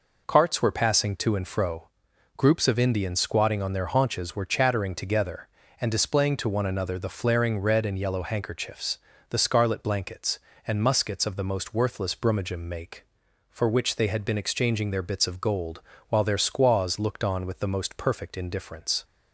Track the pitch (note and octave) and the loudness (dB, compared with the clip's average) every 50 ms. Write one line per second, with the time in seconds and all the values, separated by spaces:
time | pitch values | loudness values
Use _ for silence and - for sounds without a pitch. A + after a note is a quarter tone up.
0 | _ _ _ _ _ - - D3+ E3 F3 - - - G#2+ - - A#2 A2+ G#2 - | _ _ _ _ _ 6 6 6 6 6 0 0 0 0 2 2 0 2 2 2
1 | - G#2 G2 - - A#2 G#2 F#2+ F#2 - - - G2 F2 E2 E2 - _ _ _ | 0 -2 -4 -2 0 0 0 0 -2 -2 -2 -2 -2 -2 -2 -8 -12 _ _ _
2 | _ _ _ _ _ _ _ - - C#3 E3 - - - A2+ A#2 B2 B2+ A#2 G#2 | _ _ _ _ _ _ _ 4 4 4 4 4 2 0 2 2 2 2 2 0
3 | G2 F#2 F2+ - - - - A2 G#2+ A2 G#2+ G2+ G2 F#2+ F#2+ F#2+ F#2 D#2+ A2 C3 | 0 -2 -2 -2 -2 0 2 2 4 4 2 0 -2 -2 -2 -2 -2 0 2 2
4 | C3+ B2 - F#2+ F2+ E2+ - G#2 F#2+ - - - C3 B2+ B2 A2 G2+ F#2+ F2+ - | 2 2 -2 -6 -6 -6 -4 -6 -4 -2 0 2 2 2 2 0 -2 -2 -4 -6
5 | - F#2+ G#2+ G#2+ G2+ F2+ E2+ - - _ _ _ _ _ _ _ B2 A#2 A2 G#2+ | -4 0 0 0 0 -2 -6 -12 -16 _ _ _ _ _ _ _ -4 -2 0 0
6 | - - - D3 C#3+ D3 C#3+ - - A2+ G2 G#2 G2 F#2+ F#2+ F#2+ F#2 F#2 F#2 F#2 | 0 2 2 2 2 2 0 0 -2 -2 0 0 0 0 0 -2 -2 -2 -4 -4
7 | F#2+ F#2+ - - - A#2 A#2 A#2 A#2+ A#2 A2 G2+ F#2+ G#2+ A2 A2+ A2 G#2 G2 F#2+ | -4 -8 -8 -2 0 2 2 4 2 2 0 0 2 2 2 2 2 0 -2 -2
8 | G2 G2 F#2 F#2 F2 - A2+ G#2+ F#2+ - G#2 - - - - - - - - _ | -2 -2 -2 -2 -2 -2 -4 -4 -4 -6 -8 -8 -10 -10 -10 -10 -8 -8 -8 _
9 | _ _ - - _ _ - A#2 - - - A#2 A#2+ A#2 G#2+ - - G#2+ G#2 G2+ | _ _ -20 -20 _ _ -2 -2 0 2 4 4 4 4 0 -2 -2 -2 -2 -2
10 | F#2+ - - - - - - - _ _ - - _ - G#2+ G#2 A2 B2+ C3+ - | -2 -6 -12 -8 -6 -6 -6 -6 _ _ -20 -12 _ -4 -2 2 2 2 2 2
11 | - - G2+ - - G#2+ F#2+ G2+ G2 F#2+ G2 F#2+ - - - A2 B2 A#2+ - - | -2 -2 -4 -4 -4 -4 -2 -4 -4 -2 -2 -4 -6 -4 0 0 0 0 0 -4
12 | G2 F2+ - _ - A#2 G#2+ G#2 F#2 - F#2 E2+ E2+ E2+ F2 E2 E2+ - - - | -6 -6 -4 _ 0 2 2 2 -2 -4 -6 -6 -6 -6 -8 -8 -8 -12 -18 -20
13 | _ _ _ _ _ _ _ _ _ _ _ - B2 A2+ G#2+ B2 A#2 - - - | _ _ _ _ _ _ _ _ _ _ _ 0 0 2 2 2 0 0 -2 0
14 | A2+ G2 F#2 - G2+ - A2 G#2 G2 - - - B2+ A#2+ A#2 G#2 G#2+ G#2 G2 F#2+ | 0 0 0 -2 -2 -2 -2 -2 -2 -4 -2 0 0 0 2 0 0 0 -2 -2
15 | F2+ F2 G2+ - - F#2+ F2+ F#2 - A2 G#2 F#2+ E2+ E2 E2 - _ - - - | -2 -2 -2 -2 -2 -2 -2 -2 -2 0 0 0 -2 -6 -8 -12 _ -20 -20 -20
16 | _ _ - G#2+ G#2 G#2+ G#2 F#2+ - - - - C3+ B2 A#2 G2+ F#2 F2+ - - | _ _ 2 2 4 4 2 0 0 -2 2 4 6 6 6 4 2 0 -2 0
17 | G#2+ G#2+ - - - G2+ F#2+ F#2 F#2 F2+ F#2 _ - G2 G2 G2 F#2 - - - | -2 -2 -2 0 -2 0 0 -2 -2 -4 -4 _ -2 -2 0 -2 -2 -4 -8 -2
18 | - C3+ A#2 - G2 - - F#2+ F2+ F2+ F2+ F#2+ - - E2 D#2+ - - - - | -2 -2 -2 -2 -6 -10 -8 -8 -6 -4 -6 -6 -6 -8 -16 -10 -6 -4 -6 -6
19 | - _ _ _ _ _ | -6 _ _ _ _ _